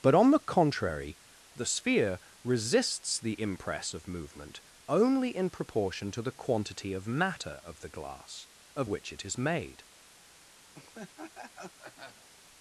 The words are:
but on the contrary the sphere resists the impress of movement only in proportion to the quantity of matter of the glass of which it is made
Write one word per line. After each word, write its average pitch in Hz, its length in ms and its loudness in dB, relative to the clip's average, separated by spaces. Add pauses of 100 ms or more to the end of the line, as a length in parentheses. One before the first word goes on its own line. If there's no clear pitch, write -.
but 135 140 8
on 233 160 10
the 302 80 8
contrary 85 760 2 (380)
the 120 160 -4
sphere 123 480 2 (240)
resists 123 760 0
the 107 200 -2
impress 92 540 -4
of 85 120 -10
movement 73 540 -10 (260)
only 247 480 4
in 185 140 0
proportion 101 640 -2
to - 80 -6
the 117 160 -6
quantity 104 560 -2
of 95 160 -6
matter 131 560 -4
of 85 160 -16
the - 80 -12
glass - 600 -14 (280)
of 127 140 -4
which - 240 -4
it - 120 -12
is 98 140 -6
made 123 460 -4 (2750)